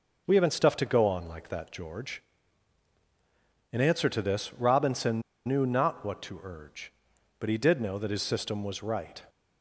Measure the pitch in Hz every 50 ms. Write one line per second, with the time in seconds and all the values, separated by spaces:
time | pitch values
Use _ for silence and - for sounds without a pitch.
0 | _ _ _ _ _ - 196 196 175 156 - - - 151 - - 143 117 - 120
1 | 110 101 92 90 85 82 80 82 - - 98 82 80 - - - 87 80 80 101
2 | 135 - - - _ _ _ _ _ _ _ _ _ _ _ _ _ _ _ _
3 | _ _ _ _ _ _ _ _ _ _ _ _ _ _ - 117 131 156 170 -
4 | - 135 - 117 95 98 98 104 - - - - 120 123 127 143 143 139 127 -
5 | - 120 113 113 113 _ _ _ _ 120 135 139 135 127 123 127 147 165 - -
6 | - 101 95 - - - 98 82 90 95 87 78 76 73 _ - - - _ _
7 | _ _ _ _ _ _ _ _ 117 110 110 110 120 156 175 139 113 98 95 101
8 | 107 101 104 101 - - 117 110 - - 107 104 101 101 95 - 101 107 101 85
9 | 82 76 - - - - _ _ _ _ _ _